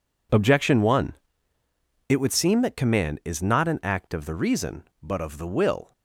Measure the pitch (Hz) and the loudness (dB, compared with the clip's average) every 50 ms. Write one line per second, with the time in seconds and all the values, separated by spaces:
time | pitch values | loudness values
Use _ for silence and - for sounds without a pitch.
0 | _ _ _ _ _ _ - 107 101 117 139 143 - - 143 113 104 107 131 135 | _ _ _ _ _ _ 2 4 6 4 4 4 4 2 4 4 4 4 2 2
1 | 80 - - _ _ _ _ _ _ _ _ _ _ _ _ _ _ _ _ _ | 0 -4 -8 _ _ _ _ _ _ _ _ _ _ _ _ _ _ _ _ _
2 | _ _ 135 139 135 127 - - - 170 214 233 254 208 - - 135 117 113 107 | _ _ 0 0 0 0 0 0 0 2 2 2 0 -2 -2 -2 0 2 2 2
3 | 87 73 73 - _ 85 87 80 92 98 113 135 160 165 156 - - 101 98 92 | 0 0 -4 -6 _ -8 -6 -4 0 0 2 2 2 0 -2 -4 -2 -4 -4 -4
4 | _ _ - 82 76 80 80 87 131 226 262 156 - 64 - - - _ _ _ | _ _ -8 -8 -6 -8 -6 -4 -2 -2 -2 -2 -4 -8 -10 -12 -18 _ _ _
5 | - 78 98 87 80 76 76 76 82 85 92 143 196 - 69 50 50 _ _ _ | -8 -8 -6 -6 -6 -8 -8 -10 -10 -6 -2 0 0 0 -2 -4 -10 _ _ _